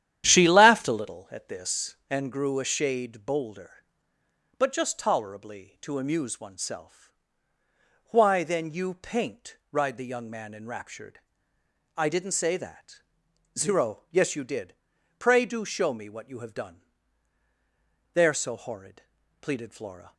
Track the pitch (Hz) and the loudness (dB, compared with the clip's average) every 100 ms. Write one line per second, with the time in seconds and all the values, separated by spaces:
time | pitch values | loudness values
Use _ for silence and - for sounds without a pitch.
0 | _ _ - 185 170 180 226 220 - 110 | _ _ 4 8 8 10 10 8 0 -4
1 | 107 87 - 117 - 95 90 - - - | -4 -12 -14 -16 -12 -10 -6 -6 -8 -14
2 | _ 139 139 135 139 135 127 - 147 127 | _ -6 -4 -2 -2 -2 -2 -2 -2 -2
3 | 123 113 104 147 117 98 85 - _ _ | -6 -10 -4 -2 -4 -12 -20 -20 _ _
4 | _ _ _ _ _ _ 262 330 320 - | _ _ _ _ _ _ -2 0 -4 -2
5 | 220 156 101 101 107 104 95 _ - 139 | 0 0 0 -12 -14 -16 -18 _ -6 -4
6 | 135 165 123 - 104 92 - 92 82 _ | -2 -2 -4 -8 -12 -10 -10 -10 -14 _
7 | _ _ _ _ _ _ _ _ _ _ | _ _ _ _ _ _ _ _ _ _
8 | _ 233 208 190 156 170 160 160 185 180 | _ 4 4 4 0 -2 -4 -6 -6 -6
9 | - 233 165 101 - - _ 147 139 120 | -6 -4 -4 -8 -20 -20 _ -2 -2 -4
10 | 123 123 117 113 107 107 110 113 - - | -10 -10 -10 -12 -12 -14 -10 -10 -10 -16
11 | 101 - _ _ _ _ _ _ _ - | -18 -20 _ _ _ _ _ _ _ -2
12 | 156 175 190 - 165 180 92 - - - | -2 -2 -4 -2 0 -2 -6 -16 -20 -20
13 | _ _ _ _ _ - 156 185 117 101 | _ _ _ _ _ -4 0 2 0 -4
14 | _ 175 185 151 127 135 95 _ _ _ | _ 2 2 -2 -6 -8 -8 _ _ _
15 | _ _ 240 247 247 233 202 - 175 113 | _ _ 4 4 4 -4 -6 -2 -2 -2
16 | 104 107 127 123 117 117 101 87 _ _ | -10 -14 -14 -12 -10 -8 -10 -14 _ _
17 | _ _ _ _ _ _ _ _ _ _ | _ _ _ _ _ _ _ _ _ _
18 | _ 170 165 143 - 113 - 104 95 - | _ 4 4 2 -6 -8 -10 -12 -12 -20
19 | _ _ _ _ - 131 113 - 107 90 | _ _ _ _ -6 -6 -8 -12 -14 -14
20 | 90 | -20